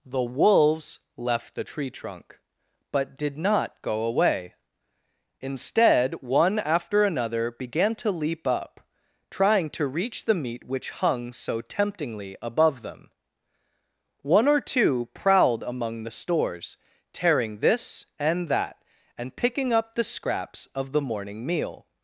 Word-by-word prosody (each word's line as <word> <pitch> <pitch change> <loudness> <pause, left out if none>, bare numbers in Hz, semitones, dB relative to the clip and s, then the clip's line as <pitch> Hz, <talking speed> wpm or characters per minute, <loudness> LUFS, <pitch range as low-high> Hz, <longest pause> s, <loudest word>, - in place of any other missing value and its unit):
The 130 -1 -2
wolves 150 +4 +3 0.2
left 120 -1 -3
the - - -5
tree 140 -4 -6
trunk, - - -12 0.5
but 135 -1 -2
did 145 -1 -4
not 200 +6 0
go 110 +1 -3
away. 95 -5 +1 0.9
Instead 135 - +4
one 155 - +2
after 175 +3 +1
another 120 - 0
began 135 - -1
to 215 - 0
leap 165 -2 -4
up, - - -2 0.5
trying 195 -5 +2
to 150 - -1
reach 175 - -3
the 220 - +4
meat 125 - -6
which 130 0 -5
hung 125 -9 -1
so 115 -1 0
temptingly 120 - -4
above 125 +2 +2
them. - - -13 1.1
One 205 - +4
or 295 0 +5
two 135 - +1
prowled 190 - +3
among 115 -2 -5
the 115 - -8
stores, 115 - 0 0.4
tearing 110 -3 +1
this 240 - +3
and 165 +3 0
that, - - -1 0.4
and 125 +1 -9
picking 250 +1 0
up 225 0 +1
the 235 - +1
scraps 235 +3 0
of 135 0 -5
the 150 +1 +1
morning 110 -2 -6
meal. 170 -2 -4
145 Hz, 135 wpm, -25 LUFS, 120-195 Hz, 1.1 s, or